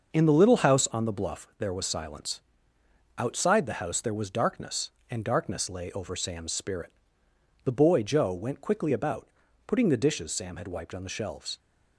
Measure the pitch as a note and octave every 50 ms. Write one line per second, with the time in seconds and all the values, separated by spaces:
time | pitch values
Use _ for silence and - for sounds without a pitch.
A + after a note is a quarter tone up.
0 | _ _ - D#3+ D#3+ D#3 D3 D3+ G3 A#3 B3 - - D3 C3+ C3 - - - A2+
1 | A2+ A2+ G#2 G#2 G2 E2 D#2 - - _ _ _ A2 G2 F2+ F#2+ F#2 - - F2
2 | D#2+ D#2 D2+ C#2 - - - - _ _ _ _ _ _ _ _ _ _ _ _
3 | _ _ _ - A#2+ A#2+ - - - F3 G3+ A3 D3+ G#2+ F#2 - - E2+ F2 -
4 | - A#2 G#2 G#2+ A2 F#2+ - A#2 B2+ F#3 - - - - - - - - _ _
5 | _ _ B2 A#2 G#2 A#2 A#2+ D#3+ - - F#2+ - - - F#2 F2+ F2 F2+ - G2+
6 | F2+ F#2 F2+ - - G2+ F2 E2 E2 E2 - - - G2+ F#2+ F2 D#2+ - _ _
7 | _ _ _ _ _ _ _ _ _ _ _ _ _ C#3 A#2+ C3+ D3 E3 F3+ C3+
8 | G#2+ G2+ C3 D3+ C3+ F#2+ F#2 F2 G2 B2+ C#3+ - - - G#3+ - - D3+ B2+ G#2
9 | C#3 D3+ A2+ - - _ _ _ _ _ _ _ _ - G#3+ B3+ A#3+ F#3 C3+ A2
10 | A#2 D3+ - - F2 D#2 - - F#2 F2+ F2+ F#2 F#2 F#2+ F2+ E2+ E2 - - F#2
11 | F#2+ F2+ - - A2 F#2 D2 C2 - - - _ _ _ _ _ _ _ _